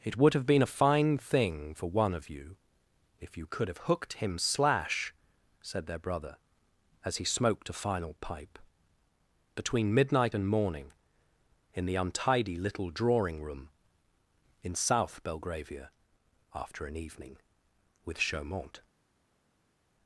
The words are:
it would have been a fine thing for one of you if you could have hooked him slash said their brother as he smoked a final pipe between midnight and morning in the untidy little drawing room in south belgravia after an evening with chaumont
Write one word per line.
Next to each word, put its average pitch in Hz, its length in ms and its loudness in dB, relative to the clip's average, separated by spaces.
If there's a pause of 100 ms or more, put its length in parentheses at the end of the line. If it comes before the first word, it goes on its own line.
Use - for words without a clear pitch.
it 107 140 -4
would 147 160 8
have 135 140 0
been 143 160 8
a - 140 0
fine 147 420 6
thing 80 560 0
for 87 160 -6
one 101 240 4
of 78 120 -8
you 73 300 -14 (640)
if - 180 -14
you 82 80 -8
could - 220 -4
have - 220 -8
hooked - 240 0
him 90 260 -4
slash - 760 0 (500)
said 90 220 -6
their 85 140 -8
brother 80 380 -6 (680)
as 92 120 -2
he 95 60 -6
smoked - 460 0
a - 40 -8
final 90 420 -4
pipe - 420 -12 (960)
between 110 400 2
midnight 131 420 4
and 98 140 0
morning 92 460 0 (800)
in 87 120 -2
the 92 120 0
untidy 92 600 0
little 95 340 -4
drawing 92 520 0
room 71 280 -10 (920)
in 90 100 -4
south - 520 0
belgravia 80 680 -8 (640)
after - 320 -8
an 73 80 -8
evening 78 440 -10 (680)
with 82 140 -8
chaumont 76 600 -6 (1200)